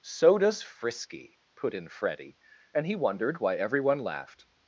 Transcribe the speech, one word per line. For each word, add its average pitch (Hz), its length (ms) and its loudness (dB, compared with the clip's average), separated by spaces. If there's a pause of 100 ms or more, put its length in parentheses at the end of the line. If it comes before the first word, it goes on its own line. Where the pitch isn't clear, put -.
"So 180 360 6
does 208 240 2
Frisky," - 760 -10 (160)
put 113 180 -4
in 87 140 -10
Freddie, 76 500 -6 (360)
and 151 140 0
he 208 80 -2
wondered 120 460 -2
why 95 140 2
everyone 135 440 0
laughed. 76 480 -10 (200)